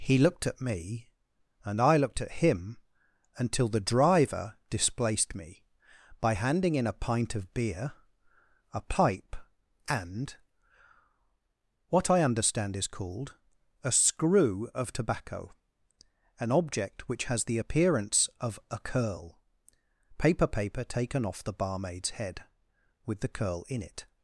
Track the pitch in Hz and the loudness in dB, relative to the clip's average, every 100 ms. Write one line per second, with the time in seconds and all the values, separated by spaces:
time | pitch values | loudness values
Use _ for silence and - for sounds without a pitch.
0 | - 131 135 - - - 131 92 87 117 | 4 6 4 2 -6 -4 -6 -6 -6 -10
1 | - _ _ _ _ _ 104 104 127 160 | -12 _ _ _ _ _ -6 2 4 4
2 | 135 - 120 - 170 98 95 120 _ _ | 2 -2 -6 2 2 2 -4 -14 _ _
3 | _ _ _ - 123 - 120 110 95 120 | _ _ _ -4 -2 0 0 0 2 4
4 | 151 185 135 92 98 - _ 110 - - | 6 6 4 0 -8 -14 _ -2 -2 0
5 | 117 107 - 98 80 - _ _ _ - | -2 0 -2 -4 -12 -20 _ _ _ -20
6 | - - 113 90 123 175 185 147 113 - | -20 -2 0 0 0 2 2 2 0 -2
7 | - 117 117 107 95 - 113 85 135 - | -2 0 0 -4 -6 -4 -4 -4 -8 -10
8 | _ _ _ _ _ _ _ 107 - - | _ _ _ _ _ _ _ -10 -2 4
9 | 160 92 _ - - _ _ _ - 135 | 4 2 _ -12 -12 _ _ _ -4 -4
10 | 87 98 143 - _ _ _ _ _ _ | -4 -8 -8 -10 _ _ _ _ _ _
11 | _ _ _ _ _ _ _ _ _ 175 | _ _ _ _ _ _ _ _ _ 0
12 | - 180 139 113 - - 101 98 - - | 4 4 4 2 0 0 -4 -4 -6 -6
13 | 92 95 139 - _ _ _ _ 131 - | -8 -8 -10 -14 _ _ _ _ 0 4
14 | - - 160 196 135 95 117 123 123 - | 2 2 4 4 4 0 -6 -6 -6 -4
15 | 117 110 - 92 90 - _ _ _ _ | -2 -4 -6 -12 -12 -20 _ _ _ _
16 | _ _ _ _ 117 143 160 - 98 - | _ _ _ _ 2 2 2 -4 -4 -8
17 | - 117 - 120 - 113 - 151 180 135 | -8 -6 -2 -2 0 -4 0 2 4 2
18 | 104 - - _ 120 101 _ 104 - 127 | 2 0 0 _ -8 -8 _ -10 -4 -2
19 | 113 87 82 _ _ _ _ _ _ _ | -2 -4 -12 _ _ _ _ _ _ _
20 | _ - 151 180 156 - 104 - 120 120 | _ 2 2 4 2 0 -4 -6 -6 -4
21 | 123 139 107 - - 98 95 95 95 90 | -2 -2 -4 -4 -10 -4 -4 -2 -6 -8
22 | - - 101 - - _ _ _ _ _ | -8 -6 -8 -10 -18 _ _ _ _ _
23 | - 104 110 - 101 87 - 127 85 - | -8 -4 -6 -2 -4 -4 -6 -8 -8 -14
24 | - _ | -20 _